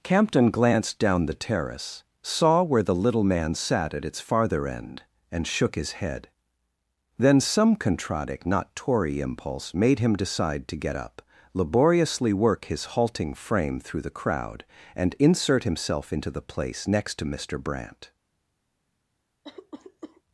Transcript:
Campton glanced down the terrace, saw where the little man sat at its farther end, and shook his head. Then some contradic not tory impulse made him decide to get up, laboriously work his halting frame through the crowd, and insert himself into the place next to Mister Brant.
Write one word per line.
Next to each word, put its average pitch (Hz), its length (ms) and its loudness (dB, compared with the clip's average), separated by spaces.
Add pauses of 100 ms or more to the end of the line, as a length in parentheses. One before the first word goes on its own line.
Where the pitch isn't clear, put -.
Campton 180 460 4
glanced 113 500 2
down 92 280 2
the 76 60 -4
terrace, 71 680 -6 (180)
saw 165 420 2
where 135 200 2
the 92 120 2
little 110 280 2
man 85 300 2
sat 80 400 -2
at 73 120 -8
its 76 140 -8
farther 104 480 0
end, 64 360 -10 (280)
and 85 140 -4
shook - 300 -2
his 76 180 -6
head. 71 340 -8 (920)
Then 139 220 6
some 214 360 4
contradic 76 680 -4
not 90 300 -2
tory 85 440 0
impulse 67 540 -8
made 113 260 4
him 113 160 2
decide 80 540 -4
to - 60 -8
get 76 220 -4
up, 62 260 -10 (320)
laboriously 123 800 2
work 98 320 2
his - 200 -6 (100)
halting 104 400 -2
frame 73 460 -2
through - 220 -8
the - 80 -8
crowd, 62 540 -6 (300)
and 90 240 0
insert 147 460 4
himself 82 480 -4
into 78 180 -4
the 71 120 -8
place - 440 -6
next 101 320 -2
to 85 60 -6
Mister 71 340 -6
Brant. 67 520 -10 (2250)